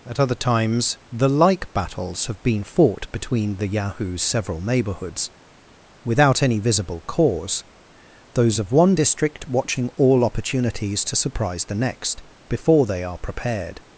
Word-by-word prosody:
At 120 +2 -9
other 135 -3 +2
times, 115 -1 +1
the 130 +3 +2
like 170 +6 +3
battles 90 -2 -4
have 110 -5 -8
been 110 -5 0
fought - - +2
between 105 -5 -3
the 105 +1 -3
Yahoos 100 -3 -4
several 80 0 -1
neighbourhoods, 110 - -2 0.7
without 135 +4 +4
any 120 -5 +3
visible 100 -7 0
cause; - - 0 0.7
those 115 -3 +3
of 110 +1 -4
one 175 +6 +6
district 155 -1 +1
watching 130 -1 -1
all 130 -3 +5
opportunities 110 -3 -1
to - - -1
surprise 90 +1 -1
the 100 - -7
next, 125 +3 -3 0.2
before 140 +3 +3
they 95 -3 -4
are 90 -2 -8
prepared. 105 - -6
115 Hz, 140 wpm, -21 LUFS, 100-130 Hz, 0.7 s, one